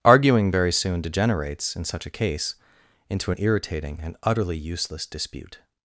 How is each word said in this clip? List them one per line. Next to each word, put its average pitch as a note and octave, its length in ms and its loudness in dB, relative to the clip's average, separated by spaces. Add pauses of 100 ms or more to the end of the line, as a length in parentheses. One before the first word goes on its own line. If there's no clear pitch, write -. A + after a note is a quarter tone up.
Arguing A#2+ 480 8
very F2+ 220 2
soon F2+ 300 -2
degenerates, E2 720 -2
in E2+ 80 -8
such - 220 -8
a - 60 -12
case, F2 440 -4 (540)
into G2 220 -4
an F2+ 100 -2
irritating F2 640 -2
and E2 200 -8
utterly G2+ 360 -2
useless D#2 480 -8
dispute. - 520 -12 (260)